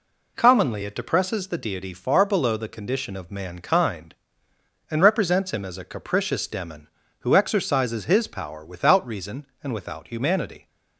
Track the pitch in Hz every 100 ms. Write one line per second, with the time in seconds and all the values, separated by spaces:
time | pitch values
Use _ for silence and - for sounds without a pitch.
0 | _ _ _ - - 156 151 104 101 110
1 | - 170 185 214 180 160 113 95 92 87
2 | - 151 196 196 123 110 110 - 101 135
3 | - 95 87 98 92 87 - 170 147 85
4 | 82 _ _ _ _ _ _ _ _ 156
5 | 190 220 170 185 185 104 98 87 87 98
6 | - 190 190 110 - 101 85 76 73 _
7 | _ _ 123 165 202 208 - 139 123 113
8 | 98 208 220 - 76 78 80 90 143 185
9 | 123 104 92 120 143 _ 143 110 - 78
10 | - 113 139 185 107 - _ _ _